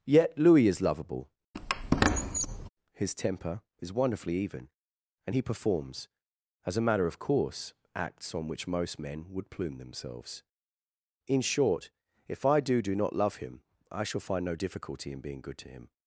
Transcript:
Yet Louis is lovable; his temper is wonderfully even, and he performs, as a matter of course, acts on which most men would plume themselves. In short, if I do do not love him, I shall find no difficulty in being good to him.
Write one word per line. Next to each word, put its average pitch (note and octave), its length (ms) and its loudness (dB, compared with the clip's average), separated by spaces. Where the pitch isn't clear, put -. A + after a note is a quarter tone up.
Yet D#3 320 6
Louis D3+ 300 10
is F#2 140 4
lovable; D2 480 0
his - 220 -2
temper F#2 460 -4
is E2+ 120 -10
wonderfully A2 440 -2
even, E2+ 340 -6
and G#2+ 100 -4
he B2+ 80 2
performs, E2+ 680 -4
as F#2 120 -4
a A2+ 40 2
matter G#2+ 260 2
of E2 120 -6
course, G#2 540 -2
acts - 400 -8
on D#2+ 140 -4
which - 180 -8
most F2 320 -4
men D2+ 300 -8
would F#2+ 200 -8
plume D#2 280 -6
themselves. B1 680 -12
In C3+ 140 2
short, A#2 500 0
if - 180 -8
I D3 140 6
do B2+ 220 2
do G2 160 -2
not G2+ 180 -2
love G2+ 220 0
him, B1+ 260 -12
I G#2 100 -4
shall G#2 180 -4
find F2+ 240 -2
no E2+ 120 -2
difficulty D#2 580 -6
in C#2 80 -10
being C#2 220 -10
good C#2 160 -10
to - 100 -18
him. B1+ 220 -18